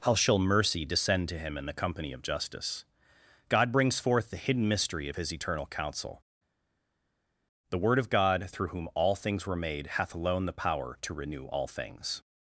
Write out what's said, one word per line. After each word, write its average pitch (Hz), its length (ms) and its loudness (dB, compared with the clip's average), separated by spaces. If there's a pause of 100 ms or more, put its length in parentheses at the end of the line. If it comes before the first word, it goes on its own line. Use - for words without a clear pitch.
How 120 140 4
shall 104 240 6
mercy 95 440 4
descend 87 460 2
to 87 80 -6
him 78 220 -6
in 69 80 -6
the 71 60 -6
company 82 380 -4
of 64 120 -12
justice? - 640 -6 (640)
God 117 220 4
brings 131 280 4
forth 120 320 2
the - 60 -10
hidden 123 300 2
mystery 87 420 0
of 71 80 -6
His 85 180 -4
eternal 78 320 -4
counsel. - 560 -6 (1500)
The 92 80 -2
Word 117 220 4
of 113 100 -4
God, 95 400 4
through 92 200 -4
whom 82 260 -6
all 90 180 4
things 101 320 -2
were 90 120 -2
made, 76 280 -4
hath - 300 -4
alone 90 300 0
the 85 80 -4
power 69 480 -2
to - 120 -8
renew 71 320 -8
all 65 220 -4
things. - 560 -10 (220)